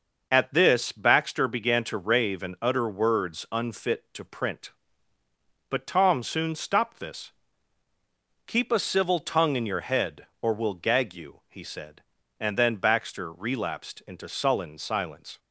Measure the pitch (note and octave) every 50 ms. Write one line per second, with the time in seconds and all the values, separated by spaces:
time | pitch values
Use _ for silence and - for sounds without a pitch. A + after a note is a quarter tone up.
0 | _ _ _ _ _ _ C3 C3 B2 - - D#3 F#3 E3 B2+ A#2 - - - G#2+
1 | G2 A#2+ B2 D3 D3 - - - C3+ A#2 A2 A#2+ G2+ A#2+ A#2 A#2+ A2+ - - G2+
2 | F2 G#2 A#2 B2 A#2 G2+ G2 F2 F#2 F2+ F2+ _ A#2 B2 B2+ C3 A#2+ A2+ G2 F#2+
3 | A2 A2+ A2+ G#2 F#2+ F2 D#2+ - - _ A2 A2+ A#2 A#2+ G#2+ - - A#2 A2+ -
4 | _ _ _ - F#2 _ - - C3 A2+ D#2 - - - _ _ _ _ _ _
5 | _ _ _ _ _ _ _ _ _ _ _ _ _ _ - C3 _ - - F#3
6 | G3 F#3+ D#3+ B2+ A2+ - - D#3+ D#3+ D#3+ D#3+ - - - G3 G#3 A#3 - _ _
7 | F#2+ D#2 D2+ - - - _ _ _ _ _ _ _ _ _ _ _ _ _ _
8 | _ _ _ _ _ _ _ _ _ - - A#3 B3 B3 A#3+ G3+ - - - F#3+
9 | F#3+ E3+ F3+ D#3+ - - - D#3+ E3 D#3 C#3 B2 A#2 G#2 F#2+ F2+ - - C3 B2+
10 | G2+ E2 D2+ - - _ _ _ - A#2 A2 G#2 A2+ G#2+ F#2+ F2 - A2+ A#2 C3
11 | C3 G2 F2 F2+ D#2+ C#2+ - - _ _ _ G2 E2+ - - F2 D2+ D2+ D2 -
12 | _ _ _ _ _ _ _ _ A2 G#2+ G2 A2+ A#2+ A#2+ A2+ F#2 G2 G#2+ A2+ A2+
13 | - - - - F2+ E2 E2+ F2 G2 A#2 C3 A#2+ G2 E2 D#2 D2+ - - - -
14 | _ - F#2 - F2+ E2+ - - - C#3 C3 G#2 F2 D#2 D2+ D#2 - - A2 G#2
15 | F#2 E2 D2 C#2+ _ - - _ _ _